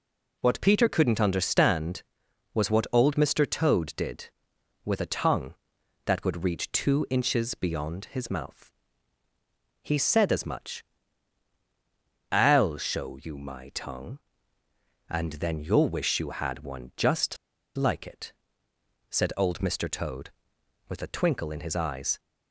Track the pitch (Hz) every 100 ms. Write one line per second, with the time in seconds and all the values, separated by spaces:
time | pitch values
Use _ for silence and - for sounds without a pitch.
0 | _ _ _ _ 123 - 196 208 233 -
1 | 131 110 101 95 - - 143 82 80 92
2 | _ _ _ _ _ 113 104 107 - 120
3 | 135 143 147 - 139 - 160 101 80 -
4 | 76 62 - _ _ _ _ _ - 101
5 | - - 165 113 67 - _ _ _ _
6 | - 95 98 85 90 85 - - - 139
7 | 151 127 123 120 117 - 90 80 76 87
8 | - 131 127 90 67 _ - _ _ _
9 | _ _ _ _ _ _ _ _ - 147
10 | - 226 202 92 78 67 - - _ _
11 | _ _ _ _ _ _ _ _ _ _
12 | _ _ _ 98 127 143 95 76 - 82
13 | 67 67 80 71 69 65 65 - - 64
14 | 71 139 _ _ _ _ _ _ _ _
15 | _ 85 82 73 85 80 76 113 143 82
16 | - - 78 - 69 67 69 65 64 -
17 | 123 160 - - _ _ _ - 135 85
18 | - - - _ _ _ _ _ _ _
19 | _ - 92 - 95 87 90 - 80 -
20 | 80 65 - _ _ _ _ _ _ 92
21 | 85 - 175 147 78 78 82 85 80 67
22 | - - _ _ _